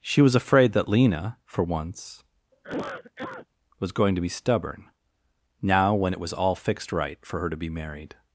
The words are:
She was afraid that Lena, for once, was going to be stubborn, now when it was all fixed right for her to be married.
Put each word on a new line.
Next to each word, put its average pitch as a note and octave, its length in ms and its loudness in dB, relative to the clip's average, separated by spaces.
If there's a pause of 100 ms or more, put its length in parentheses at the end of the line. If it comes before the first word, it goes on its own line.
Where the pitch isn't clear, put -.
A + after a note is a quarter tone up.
She - 200 4
was C3 100 6
afraid B2+ 400 4
that G2+ 160 0
Lena, G#2 560 2
for - 180 -4
once, E2 600 -6 (1600)
was F#2 140 -6
going G2+ 220 2
to F2 60 -2
be F2 60 -2
stubborn, - 600 -4 (720)
now F#2+ 320 4
when F#2+ 180 0
it F2+ 100 -4
was E2+ 140 -8
all F#2 220 0
fixed - 360 -6
right D2 320 -4
for - 160 -8
her E2+ 100 -4
to D#2+ 80 -6
be E2 120 -6
married. D#2 460 -10 (180)